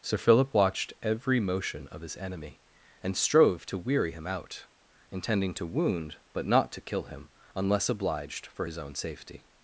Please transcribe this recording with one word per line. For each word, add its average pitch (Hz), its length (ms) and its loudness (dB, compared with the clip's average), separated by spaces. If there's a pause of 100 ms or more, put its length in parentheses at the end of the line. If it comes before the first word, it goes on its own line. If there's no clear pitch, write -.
Sir - 160 -2
Philip 117 360 6
watched 98 400 4 (100)
every 117 360 0
motion 95 500 -2
of 80 120 -10
his 82 160 -10
enemy, 87 440 -8 (420)
and 95 120 -2
strove 120 520 4
to - 100 -4
weary 101 340 0
him 82 180 -8
out, - 400 -8 (440)
intending 95 440 0
to 90 100 -6
wound, 87 520 -2 (160)
but 85 120 -4
not 120 280 4
to - 80 -10
kill 98 220 -4
him, 71 260 -12 (260)
unless 98 340 2
obliged 85 580 -4
for 90 200 -6
his 82 120 -6
own 71 180 -8
safety. - 520 -10 (180)